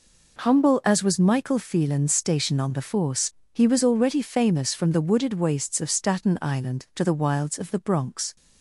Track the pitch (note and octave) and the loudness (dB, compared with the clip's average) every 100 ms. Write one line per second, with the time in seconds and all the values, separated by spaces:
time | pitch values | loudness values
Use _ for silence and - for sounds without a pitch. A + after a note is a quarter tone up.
0 | _ _ _ - A#3 C#4 C#4 C4 - G#3 | _ _ _ -4 2 4 4 4 2 2
1 | G3 F3+ F#3 B3+ - C4 - F3+ D3 C#3+ | 2 2 4 2 0 -4 0 0 0 0
2 | D3 - - D#3 - C#3 C3+ C3+ - G#3+ | 0 0 0 -2 0 -2 -2 -4 -4 -2
3 | D#3 C3 - - _ - A#3 C4 B3+ A3+ | -2 -2 -6 -8 _ 0 2 4 2 2
4 | B3+ D4 - B3 A3+ D#3+ C3 - E3+ D#3+ | 0 0 -2 0 2 2 -2 -2 0 0
5 | D#3 A#3 C4 F#3+ E3+ C#3+ - - E3+ - | 2 0 0 -2 0 -2 -4 -6 -4 -2
6 | - F#3+ G3+ E3+ D3+ C3+ B2+ B2+ - - | -2 0 0 0 -2 -4 -4 -6 -10 -2
7 | F3+ D3+ D3 C#3+ D3 - E3+ G3 - F3 | -2 0 0 0 -2 -6 -6 -6 -2 -2
8 | B2+ - - - _ _ | -2 -8 -12 -12 _ _